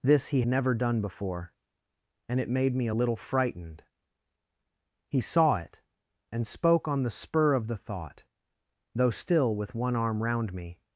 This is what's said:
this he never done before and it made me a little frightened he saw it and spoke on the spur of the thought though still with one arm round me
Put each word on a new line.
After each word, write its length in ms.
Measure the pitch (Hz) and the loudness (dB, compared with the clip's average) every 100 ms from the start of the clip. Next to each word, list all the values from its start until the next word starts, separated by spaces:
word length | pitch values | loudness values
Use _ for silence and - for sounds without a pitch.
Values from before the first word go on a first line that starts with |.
this 260 | 131 147 - | 4 4 4
he 120 | 135 120 | 0 2
never 300 | 127 127 117 | 2 2 0
done 260 | 120 117 | 0 0
before 520 | 101 - 98 87 87 _ _ _ _ _ _ _ - | -2 -4 -6 -4 -8 _ _ _ _ _ _ _ -4
and 120 | 127 | -4
it 80 | - | 0
made 280 | 127 131 127 | 0 0 0
me 100 | 120 | 0
a 80 | |
little 240 | 110 120 | 0 0
frightened 680 | 113 - 131 127 87 82 78 _ _ _ _ _ _ _ _ _ _ _ _ _ | -2 -2 0 0 -4 -12 -14 _ _ _ _ _ _ _ _ _ _ _ _ _
he 120 | 135 | -2
saw 340 | - 165 160 | 0 2 2
it 260 | 98 85 - _ _ _ _ _ | 2 -4 -18 _ _ _ _ _
and 160 | 117 | -4
spoke 440 | 117 - 170 170 156 | -2 0 2 2 2
on 140 | 139 | -2
the 140 | 123 - | -2 -4
spur 360 | - 160 151 | -2 2 2
of 140 | 135 110 | 2 0
the 100 | 110 | -6
thought 460 | - 98 78 - _ _ _ _ _ _ _ | -6 -8 -8 -12 _ _ _ _ _ _ _
though 180 | 113 127 | 0 2
still 440 | - - 170 127 | 2 0 2 2
with 200 | 104 104 | 0 -4
one 200 | 117 123 | -4 -2
arm 260 | 120 113 107 | 0 0 0
round 320 | 117 117 110 | 0 0 -2
me 280 | 90 87 85 _ | -6 -10 -14 _